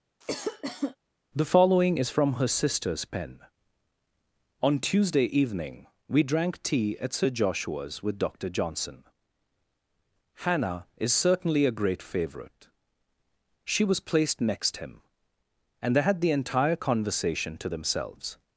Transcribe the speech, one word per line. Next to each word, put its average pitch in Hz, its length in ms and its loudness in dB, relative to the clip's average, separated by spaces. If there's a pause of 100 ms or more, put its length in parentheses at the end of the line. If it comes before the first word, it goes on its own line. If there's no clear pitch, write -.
(1300)
The 147 140 0
following 180 480 6
is 131 140 -2
from 143 220 2
her 123 140 0
sister's - 580 -2
pen: 67 340 -8 (1200)
On 143 160 4
Tuesday 156 460 2
evening 98 640 -2 (220)
we 147 140 4
drank 160 380 -2
tea 110 380 0
at 131 140 -6
Sir 139 160 0
Joshua's 87 720 -2
with 104 160 -2
Doctor 95 300 -2
Johnson. 80 560 -4 (1400)
Hannah 104 440 0 (100)
is - 260 0
certainly 170 420 4
a 117 120 0
great 98 260 0
favourite. 73 640 -6 (960)
She - 220 0
was - 160 2
placed - 400 0
next - 420 -2
him, 60 200 -16 (800)
and 123 140 0
they 143 60 6
had 175 200 2
the 165 120 2
entire 143 440 0
conversation 101 840 -2
to 95 120 -6
themselves. 78 720 -6 (180)